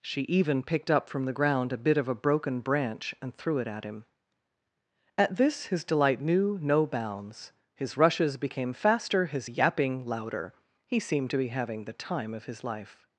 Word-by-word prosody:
She 140 - -3
even 150 -3 +2
picked 160 +2 -2
up 150 -2 +4
from 135 -2 -3
the 130 - -2
ground 135 -3 +2
a 130 - -2
bit 150 +6 +3
of 140 -3 +1
a 130 - -1
broken 145 +1 +1
branch 135 -4 -1
and 130 -2 -8
threw 155 0 -2
it 120 - -3
at 105 -1 -8
him. 105 +1 -10 1.1
At 200 -1 +4
this 285 +6 +2
his 180 -5 -2
delight 145 -6 +3
knew 190 +7 +2
no 150 +1 +4
bounds; 110 -6 -7 0.2
his 135 -2 -6
rushes 160 -2 +5
became 130 -3 -4
faster, 210 - +3
his 140 -6 -5
yapping 130 -1 +1
louder; 115 -1 -5 0.3
he 240 - +1
seemed 145 - -1
to 140 - +1
be 130 -1 0
having 115 -3 -5
the 110 - -9
time 110 0 -5
of 110 0 -11
his 120 -1 -11
life. 110 -4 -9
135 Hz, 190 wpm, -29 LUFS, 120-155 Hz, 1.1 s, rushes